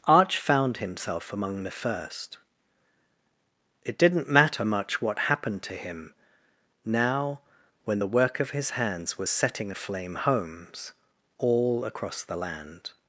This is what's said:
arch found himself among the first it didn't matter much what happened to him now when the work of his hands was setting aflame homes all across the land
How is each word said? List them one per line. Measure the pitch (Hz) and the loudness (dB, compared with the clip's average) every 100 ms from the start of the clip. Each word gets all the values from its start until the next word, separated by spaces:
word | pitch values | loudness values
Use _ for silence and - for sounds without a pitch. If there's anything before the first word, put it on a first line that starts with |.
arch | - 165 185 - | 8 8 8 0
found | - 139 135 110 | 2 4 2 -2
himself | 98 90 - 85 - | -6 -6 -4 -4 -4
among | 101 98 98 | -4 -4 -4
the | 95 | -6
first | - 120 95 78 - - - _ _ _ _ _ _ _ _ _ _ _ _ _ _ | -4 -4 -4 -8 -12 -14 -18 _ _ _ _ _ _ _ _ _ _ _ _ _ _
it | - 110 | -8 4
didn't | 175 175 143 | 4 4 6
matter | 143 151 - | 6 6 2
much | 107 104 - - | 0 0 -2 -2
what | 113 104 - | -2 -2 0
happened | 147 - 98 | 0 -2 -6
to | - | -8
him | 95 90 82 78 _ _ _ _ _ _ _ | -10 -10 -12 -14 _ _ _ _ _ _ _
now | 113 113 123 135 143 143 _ _ _ _ | -2 0 2 0 -4 -8 _ _ _ _
when | - 104 | -2 -2
the | 101 | 2
work | 120 127 - | 4 2 2
of | 139 | -4
his | 143 139 | -2 -4
hands | - 113 90 85 - | -2 -2 -2 -6 -4
was | 95 | -2
setting | - 127 - 104 | 0 0 -2 -8
aflame | 92 - 95 90 | -6 -6 -6 -6
homes | 85 - 127 85 82 87 - - _ _ _ _ _ | -2 2 0 -2 -12 -16 -16 -16 _ _ _ _ _
all | 123 120 123 120 | 2 2 2 -2
across | 113 - 95 - | -4 -6 -8 -8
the | - 87 | -8 -6
land | 90 78 76 85 - _ | -6 -8 -12 -16 -18 _